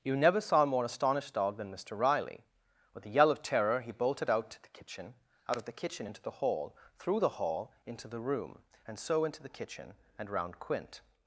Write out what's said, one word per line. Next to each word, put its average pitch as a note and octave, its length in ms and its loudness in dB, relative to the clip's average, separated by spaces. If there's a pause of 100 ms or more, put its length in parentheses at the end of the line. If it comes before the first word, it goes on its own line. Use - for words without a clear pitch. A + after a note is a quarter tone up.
You C3+ 140 0
never F3 240 6
saw D#3 220 6
a C#3+ 100 2
more B2+ 100 2
astonished C3+ 520 0
dog G2+ 220 0
than G#2 120 -6
Mister F#2+ 260 -10
Riley. A2 480 0 (520)
With G2 100 -14
a G#2+ 40 -10
yell C#3+ 200 8
of C#3 140 0
terror A#2+ 380 2
he A2+ 100 -10
bolted B2 400 0
out A2+ 180 2
to - 120 -18
the - 140 -20
kitchen, - 380 -12 (340)
out B2 100 0
of A2+ 80 -10
the A#2 120 -10
kitchen C#3+ 300 -6
into G2 180 -10
the - 160 -8
hall, F2 380 -2 (240)
through G#3 200 0
the D3 220 0
hall F2 300 -2 (120)
into A#2 240 -12
the A#2 120 -8
room, A2+ 400 -4 (260)
and A2 140 -10
so D#3+ 240 0
into D3+ 180 -6
the C3+ 80 -14
kitchen - 460 -12 (200)
and G#2 140 -8
round F2+ 300 -4
quint. - 420 -6 (240)